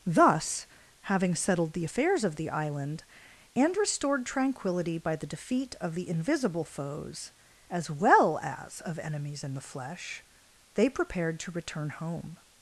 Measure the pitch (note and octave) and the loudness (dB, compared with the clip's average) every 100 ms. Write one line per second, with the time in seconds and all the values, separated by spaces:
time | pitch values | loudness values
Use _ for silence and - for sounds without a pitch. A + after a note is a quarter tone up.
0 | - E3 E4 D#3 - - - - - - | 4 8 8 6 -2 -6 -8 -20 -20 -16
1 | - G3 F#3 F3 - F3 D#3+ F3 D#3+ - | -2 2 2 2 2 2 0 -2 -4 0
2 | D#4+ F#4+ G3+ D3+ D#3+ D#3 D3+ C#3+ C#3 D#3 | 2 2 0 -2 -4 -4 -4 -4 -6 -8
3 | - - - - - A#3 D4+ F#4+ G4+ - | -12 -20 -20 -20 -4 2 2 4 0 0
4 | C#4+ C#4 B3 C4+ C4 B3+ F#3+ F3+ E3+ E3 | 0 0 0 0 0 0 -2 0 0 -2
5 | E3 D#3 D3 D#3 - B3+ C4+ - F3 E3 | -2 -2 -4 -8 -2 -2 -2 -6 -4 -4
6 | F3+ E3 E3 D4+ B3 E3 D#3 - C#3 D3+ | -2 -2 2 2 0 -2 -6 -6 -6 -6
7 | - - - - - - - F3 E3 D3 | -8 -12 -14 -18 -20 -20 -6 -4 -4 2
8 | G#3+ G#4 - C#3+ D3 - - - - D#3+ | 8 8 8 2 -4 -8 -12 -10 -8 -6
9 | - D3+ D3 D3 C#3+ C3+ - C#3+ B2+ F3+ | -6 -6 -6 -6 -8 -8 -8 -10 -10 -10
10 | - - - - - - - - A#3+ - | -12 -12 -16 -20 -20 -20 -4 4 4 4
11 | A#3+ F3+ E3 E3 - E3+ - D3+ D3+ - | -2 0 -2 -2 -6 -8 -6 -6 -6 -6
12 | E3 E3+ - E3+ - - | -8 -8 -10 -14 -20 -20